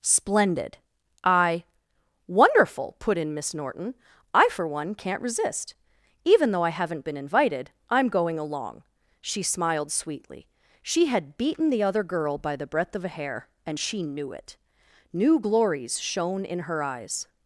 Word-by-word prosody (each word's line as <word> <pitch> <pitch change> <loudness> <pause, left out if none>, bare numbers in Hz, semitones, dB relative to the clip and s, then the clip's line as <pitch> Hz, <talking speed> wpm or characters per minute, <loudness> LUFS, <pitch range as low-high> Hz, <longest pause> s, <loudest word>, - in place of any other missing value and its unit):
"Splendid. 200 -4 +3 0.4
I" 175 -2 +4 0.6
"Wonderful," - - +5
put 210 -6 0
in 155 -2 -4
Miss 150 +2 -4
Norton. 150 - -7 0.4
"I, 445 - +8
for 175 - -4
one, 150 +6 -5
can't 195 -1 -5
resist. 235 -2 -3 0.5
Even 390 - +7
though 175 -3 0
I 170 - +2
haven't 170 -3 -5
been 155 -2 -6
invited, 140 - +1 0.2
I'm 255 +1 +3
going 170 -6 0
along." 150 -2 -8 0.4
She 200 - -4
smiled 165 -4 0
sweetly. 155 -2 -5 0.3
She 340 +1 +3
had 190 - -2
beaten 315 +5 0
the 240 -7 +1
other 200 +2 +1
girl 155 -7 -3
by 150 -2 -4
the 145 - -8
breadth 165 +7 -3
of 195 -2 -6
a 185 - -6
hair, 145 -3 -8 0.2
and 155 -2 -6
she 200 +6 -3
knew 145 -3 -7
it. - - -15 0.6
New 270 - +4
glories 210 - +1
shone 190 +2 -3
in 175 +1 -6
her 165 -3 -4
eyes. 130 -4 -5
175 Hz, 160 wpm, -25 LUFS, 150-210 Hz, 0.6 s, I